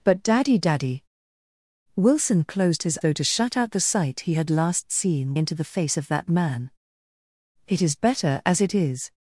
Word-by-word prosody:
"But 190 -1 +3
Daddy 245 +3 +3
Daddy" 145 -7 -2 0.9
Wilson 230 - +3
closed 175 -1 -1
his 165 -3 -1
though 160 -2 +1
to 150 - -4
shut 230 - +1
out 240 -3 0
the 195 - -2
sight 170 -8 +1
he 170 - -3
had 160 0 -2
last 165 +3 0
seen 140 -7 -1
into 155 +1 -1
the 160 - -4
face 155 -1 -2
of 150 -2 -5
that 150 +3 -3
man. 140 -8 -1 1.0
"It 190 -1 -1
is 155 -5 +2
better 190 - 0
as 180 +3 +3
it 200 +1 +1
is." 140 -9 -2
170 Hz, 180 wpm, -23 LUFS, 150-195 Hz, 1.0 s, But